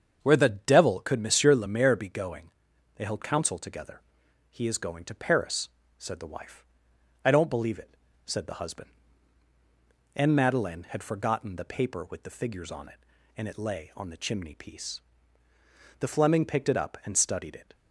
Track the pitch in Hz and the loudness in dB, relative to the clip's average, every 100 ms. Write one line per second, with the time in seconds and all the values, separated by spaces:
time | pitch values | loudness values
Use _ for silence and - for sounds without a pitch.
0 | _ _ 135 147 135 101 - 170 151 92 | _ _ 4 6 6 2 8 8 8 2
1 | - 123 107 - 147 135 98 107 135 107 | -4 -4 0 4 6 6 2 2 4 2
2 | 98 - 92 85 82 _ _ _ _ - | -2 -6 -6 -8 -16 _ _ _ _ -10
3 | 101 107 - 151 156 87 - 78 73 - | -8 -8 -2 0 0 -4 -10 -12 -14 -18
4 | _ _ _ _ _ - 117 107 92 85 | _ _ _ _ _ -6 -4 -4 -6 -8
5 | 85 87 - 165 - - - _ _ _ | -14 -12 2 2 2 -6 -8 _ _ _
6 | - 85 78 - - - _ _ _ _ | -12 -10 -10 -14 -16 -20 _ _ _ _
7 | _ _ 131 143 160 123 113 101 - _ | _ _ 4 4 4 0 -2 -4 -10 _
8 | _ _ - 107 87 - 85 - - _ | _ _ -6 -6 -6 -8 -10 -10 -18 _
9 | _ _ _ _ _ _ _ _ _ _ | _ _ _ _ _ _ _ _ _ _
10 | _ - 147 147 131 127 95 85 - 107 | _ 0 4 4 4 2 -2 -6 -10 -10
11 | - 104 113 113 104 90 - - 127 90 | -8 -4 -2 -2 -4 -10 -8 -4 -4 -4
12 | 78 90 - - 123 95 80 76 71 - | -10 -12 -14 -8 -8 -8 -10 -12 -14 -20
13 | _ _ _ - 107 - 107 92 78 - | _ _ _ -10 -8 -6 -6 -6 -10 -12
14 | 95 82 - 107 82 73 - 80 - - | -12 -10 -6 -6 -8 -14 -18 -14 -12 -12
15 | _ _ _ _ _ _ _ _ - _ | _ _ _ _ _ _ _ _ -20 _
16 | 131 - 151 160 156 147 139 120 78 - | -4 2 4 4 2 0 0 -2 -4 -10
17 | - 95 - 92 85 - - _ _ | -4 -2 -2 -4 -8 -16 -20 _ _